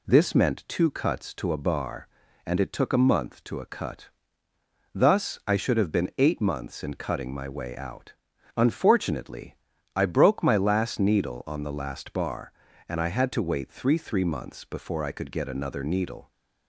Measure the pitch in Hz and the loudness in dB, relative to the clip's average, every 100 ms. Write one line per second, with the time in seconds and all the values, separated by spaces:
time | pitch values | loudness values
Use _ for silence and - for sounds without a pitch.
0 | - 131 175 127 82 69 - - 165 - | 6 4 6 4 4 0 -8 0 0 0
1 | 92 64 - - 92 76 80 76 64 57 | -2 -4 -8 -6 -2 0 0 -2 -4 -8
2 | - _ _ _ - 90 98 - 135 127 | -16 _ _ _ -4 0 0 0 0 2
3 | 131 90 60 - - 73 62 - 67 - | 4 2 -2 -12 -10 -10 -8 -8 -8 -10
4 | - _ _ _ _ _ _ _ _ 95 | -20 _ _ _ _ _ _ _ _ 2
5 | 127 202 - - - 101 - 113 87 87 | 4 4 -2 -8 0 0 2 2 2 2
6 | 87 - 143 - 101 69 58 - 76 71 | 0 2 2 4 -2 -2 -6 -8 -8 -6
7 | - 78 64 67 69 67 62 60 67 55 | -4 -4 -4 -6 -8 -8 -8 -8 -10 -12
8 | - _ _ _ _ - 120 - 196 226 | -20 _ _ _ _ 2 2 4 4 4
9 | - 69 64 58 - _ _ _ _ 98 | 2 -4 -6 -12 -12 _ _ _ _ -2
10 | 98 104 180 220 151 104 101 107 113 - | 0 6 6 6 2 4 2 2 -2 0
11 | 101 104 73 62 - 76 73 71 69 67 | 2 2 0 -8 -6 -6 -4 -6 -6 -8
12 | - 90 82 57 - _ _ - - 82 | -8 -4 -4 -6 -12 _ _ -20 -8 -4
13 | 85 104 131 - 82 73 67 - 127 160 | -2 0 -2 0 -2 -2 -4 -4 0 0
14 | - 98 90 69 50 - - 78 - 80 | 0 0 0 -2 -6 -16 -10 -10 -6 -4
15 | 73 - 71 78 67 65 69 71 69 92 | -4 -6 -6 -4 -4 -4 -4 -4 -2 -2
16 | 90 57 - _ _ _ | -2 -8 -16 _ _ _